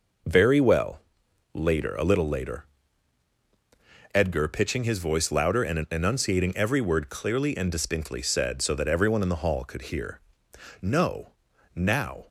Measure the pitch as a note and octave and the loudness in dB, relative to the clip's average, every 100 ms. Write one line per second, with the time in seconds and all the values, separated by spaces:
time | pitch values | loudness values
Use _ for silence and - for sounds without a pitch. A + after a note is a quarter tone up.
0 | _ _ - F2+ A2+ C#3+ B2 D#2+ G1+ - | _ _ 4 6 6 6 6 4 2 -10
1 | _ _ _ _ _ - D#2+ D#2 - - | _ _ _ _ _ -2 0 0 -2 -2
2 | D#2+ G2 D2+ C#2 B1+ A#1+ - _ _ _ | 2 2 2 -4 -6 -10 -14 _ _ _
3 | _ _ _ _ _ _ _ _ _ - | _ _ _ _ _ _ _ _ _ -20
4 | - G2+ F#2+ D#2 D2+ - G2+ B2+ A#2 G#2 | -2 2 4 2 0 0 0 0 -2 -2
5 | E2+ D#2+ - D2 D#2 A#2 G2 D#2+ D2+ E2 | 0 0 2 2 2 0 0 -4 -4 -2
6 | F2+ C3 - F#2 F2+ F#2 A2 C#3 G2+ D#2 | 0 0 0 0 0 -2 0 0 0 0
7 | D2 - G#2 B2 D3 - F2+ E2 - D#2 | -2 -6 -4 -2 -2 -2 -2 -2 -4 -4
8 | D2+ B1 - - B1+ B1+ - C#2+ D2+ E2+ | -4 -6 -4 -2 -2 -4 -4 -2 0 2
9 | G#2+ A2 F#2 E2+ E2+ C#2 C2+ C2 - D#2 | 2 2 0 -2 -2 -4 -6 -12 -8 -8
10 | G1+ - _ _ _ - - - F#2 D3 | -8 -14 _ _ _ -20 -20 -8 -2 0
11 | C#3+ G1+ - _ _ _ _ - F#2 C3 | 0 -4 -14 _ _ _ _ -2 0 0
12 | D2+ C2+ - | -2 -10 -16